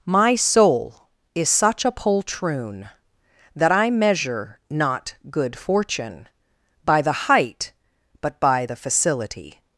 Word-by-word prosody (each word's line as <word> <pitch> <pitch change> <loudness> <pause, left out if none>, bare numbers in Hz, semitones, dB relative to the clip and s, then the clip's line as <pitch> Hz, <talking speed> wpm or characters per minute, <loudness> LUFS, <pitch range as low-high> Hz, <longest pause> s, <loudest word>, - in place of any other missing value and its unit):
My 205 +6 +4
soul 220 - +3 0.3
is 165 -2 -1
such 215 - +3
a 250 - +2
poltroon, 155 - -4 0.7
that 165 +1 +3
I 210 +5 +4
measure 170 - -1
not 150 -3 -3
good 130 -6 -4
fortune 190 - -4 0.6
by 155 -1 +3
the 150 -2 -2
height, - - +2 0.5
but - - -6
by 130 -1 +2
the 120 0 -8
facility. 135 -3 -2
155 Hz, 115 wpm, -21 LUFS, 125-205 Hz, 0.7 s, My